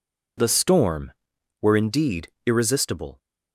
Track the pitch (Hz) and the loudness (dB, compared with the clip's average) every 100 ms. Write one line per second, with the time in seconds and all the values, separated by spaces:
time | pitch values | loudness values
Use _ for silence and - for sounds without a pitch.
0 | _ _ _ - 117 - - 185 101 78 | _ _ _ -2 0 0 2 2 2 -2
1 | 65 _ _ _ _ _ 107 107 107 127 | -8 _ _ _ _ _ 2 2 2 -2
2 | 156 85 - _ - 117 110 131 - 90 | -2 -4 -10 _ -2 0 0 -2 -4 -6
3 | 73 65 _ _ _ | -10 -14 _ _ _